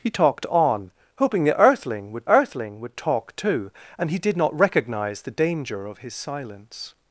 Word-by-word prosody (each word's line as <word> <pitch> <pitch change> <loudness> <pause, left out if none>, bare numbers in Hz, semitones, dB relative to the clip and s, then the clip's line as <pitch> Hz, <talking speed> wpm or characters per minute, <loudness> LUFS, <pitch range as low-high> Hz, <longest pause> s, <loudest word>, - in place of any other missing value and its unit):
He 235 - -1
talked - - +2
on, 130 - +2 0.3
hoping 240 - +1
the 150 0 +3
Earthling 115 - +4
would 115 +1 -10
Earthling 110 - +3
would 120 0 -13
talk - - -3
too, 100 0 -2 0.3
and 170 -2 -2
he 185 +4 -2
did 205 +1 -1
not 155 -2 0
recognize 110 - +1
the - - -10
danger 155 -11 -3
of 105 - -13
his 125 -4 -13
silence. 115 -6 -10
135 Hz, 175 wpm, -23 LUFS, 105-170 Hz, 0.3 s, Earthling